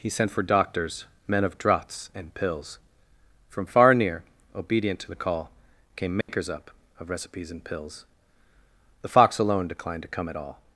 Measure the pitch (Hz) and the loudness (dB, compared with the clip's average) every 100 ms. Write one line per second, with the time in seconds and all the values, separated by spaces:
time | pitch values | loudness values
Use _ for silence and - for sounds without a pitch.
0 | 113 - 107 - 92 101 92 92 82 - | -6 0 0 0 4 4 4 -2 -4 -8
1 | - _ - 101 98 - 107 87 - - | -16 _ -2 0 0 0 2 2 0 -16
2 | - 98 80 - 95 78 73 - _ _ | -14 -14 -14 -6 -4 -4 -10 -18 _ _
3 | _ _ _ _ _ - 92 120 127 127 | _ _ _ _ _ -10 2 8 8 8
4 | 101 82 - _ _ - 87 113 104 90 | 2 -2 -14 _ _ -14 -2 -2 0 -6
5 | - 85 92 85 80 - _ _ _ - | -10 -6 -4 -4 -6 -18 _ _ _ -8
6 | 92 95 - 104 85 78 - - _ - | -4 -2 -2 -4 -4 -10 -12 -20 _ -18
7 | 85 87 - 92 80 82 - 80 76 - | -10 -8 -8 -12 -12 -12 -10 -10 -10 -16
8 | - _ _ _ _ _ _ _ _ _ | -20 _ _ _ _ _ _ _ _ _
9 | 101 127 117 - 104 98 87 85 - 82 | 2 6 6 4 0 0 -2 -8 -8 -10
10 | 80 - 85 78 73 - _ | -8 -8 -6 -8 -12 -16 _